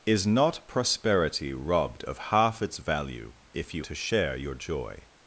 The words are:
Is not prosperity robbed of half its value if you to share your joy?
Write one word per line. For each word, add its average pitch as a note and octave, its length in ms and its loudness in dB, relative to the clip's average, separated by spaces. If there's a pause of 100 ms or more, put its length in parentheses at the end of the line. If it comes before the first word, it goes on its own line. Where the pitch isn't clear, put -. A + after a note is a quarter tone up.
Is G#2+ 200 4
not C3 420 4
prosperity F2 840 2
robbed D2+ 520 0
of C#2 120 -6
half A2 460 2
its - 160 -6
value C2+ 540 -4 (200)
if - 220 -6
you D2+ 80 -4
to - 120 -10
share E2 420 0
your C2+ 200 -6
joy? B1+ 500 -8 (220)